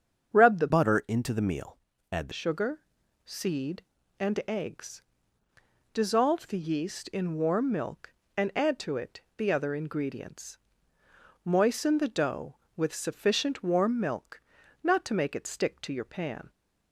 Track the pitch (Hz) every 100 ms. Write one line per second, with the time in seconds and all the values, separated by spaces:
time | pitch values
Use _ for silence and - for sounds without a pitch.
0 | _ _ _ 208 233 190 - 165 110 107
1 | - 117 120 110 101 73 - - _ _
2 | _ 85 69 - 170 160 220 302 _ _
3 | _ _ - - 196 147 135 185 _ _
4 | _ _ 196 208 - 214 160 160 - -
5 | _ _ _ _ _ _ _ _ _ -
6 | 208 220 262 330 - 190 160 151 180 -
7 | - 196 180 156 160 190 269 190 120 -
8 | - _ _ - 202 - 302 269 - 131
9 | - - _ - 214 151 143 143 156 151
10 | 139 120 98 - - - _ _ _ _
11 | _ - - _ 175 180 220 - 302 302
12 | 285 - 139 - 151 - _ - 156 -
13 | - - 202 208 285 269 185 175 208 240
14 | 175 117 _ - _ _ - _ 320 370
15 | - 196 147 - - - 185 _ - 131
16 | 110 - 160 110 - _ _ _ _